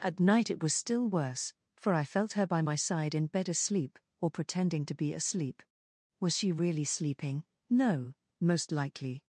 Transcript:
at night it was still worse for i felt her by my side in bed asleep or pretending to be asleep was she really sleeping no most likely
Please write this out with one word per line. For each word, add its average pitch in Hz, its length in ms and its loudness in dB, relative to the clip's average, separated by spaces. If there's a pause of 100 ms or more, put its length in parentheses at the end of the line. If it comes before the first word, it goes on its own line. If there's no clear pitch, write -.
at 180 160 -4
night 208 300 6
it 175 140 -2
was 156 100 0
still 240 340 0
worse 147 460 -2 (220)
for - 180 0
i 156 100 2
felt 202 300 -2
her 208 140 2
by 170 160 2
my 151 100 2
side 151 400 0
in 156 140 0
bed 185 200 -2
asleep 170 520 -2 (200)
or 165 120 0
pretending 170 560 -2
to 147 80 -6
be 147 180 -2
asleep 156 480 -4 (580)
was 175 160 0
she 196 160 0
really 165 340 0
sleeping 143 580 -2 (260)
no 190 460 2 (240)
most 170 320 2
likely 139 520 -4 (160)